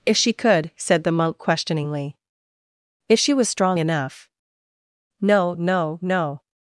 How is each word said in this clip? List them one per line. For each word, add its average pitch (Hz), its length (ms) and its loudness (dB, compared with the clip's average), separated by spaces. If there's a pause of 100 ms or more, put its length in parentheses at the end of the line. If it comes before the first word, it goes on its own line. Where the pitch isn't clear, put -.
"If 214 120 2
she 233 160 2
could?" 175 420 2
said 170 280 0
the 170 80 0
monk 165 260 0
questioningly. 147 800 -4 (920)
"If 226 100 4
she - 140 0
was 254 160 0
strong 185 300 0
enough." 160 520 -4 (920)
"No, 196 340 2
no, 170 460 -2
no!" 175 400 -2 (220)